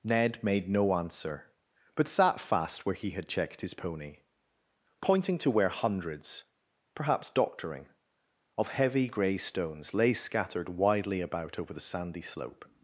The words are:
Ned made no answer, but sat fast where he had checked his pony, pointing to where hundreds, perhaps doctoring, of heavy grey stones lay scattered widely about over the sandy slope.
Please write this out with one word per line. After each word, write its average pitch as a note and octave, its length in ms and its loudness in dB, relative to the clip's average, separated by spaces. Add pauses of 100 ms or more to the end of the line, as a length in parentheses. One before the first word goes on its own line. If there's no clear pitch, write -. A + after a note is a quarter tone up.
Ned A#2 400 2
made G2+ 240 2
no G2 280 4
answer, E2 580 -4 (420)
but D3+ 120 2
sat - 320 4
fast - 480 0
where F#2+ 80 0
he G2+ 160 -4
had E2 180 -8
checked - 320 -2
his F#2 140 -6
pony, D2+ 460 -8 (840)
pointing F#3+ 380 2
to C#3+ 100 4
where G#2 180 6
hundreds, F2 760 -2 (500)
perhaps C#3+ 340 0
doctoring, D#2+ 640 -2 (680)
of G#2+ 120 0
heavy C3 380 2
grey G2 280 0
stones D#2+ 580 -4
lay A2+ 200 4
scattered F2+ 560 -2
widely G2 500 2
about E2 400 -4
over E2 140 -8
the D#2 80 -8
sandy F2 400 -6
slope. - 480 -10 (140)